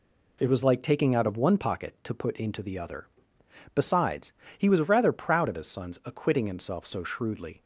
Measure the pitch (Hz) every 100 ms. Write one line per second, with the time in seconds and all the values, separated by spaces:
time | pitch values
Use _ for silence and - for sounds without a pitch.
0 | _ _ _ _ 127 127 135 127 - 147
1 | 139 120 110 110 143 202 110 90 - _
2 | - - 120 - 110 104 98 92 80 69
3 | - _ _ _ _ - - - - 180
4 | 135 73 - _ - - 202 180 151 214
5 | 214 135 - 165 143 82 - - 90 87
6 | - - - 143 104 92 - 87 - 98
7 | 85 - 117 104 82 78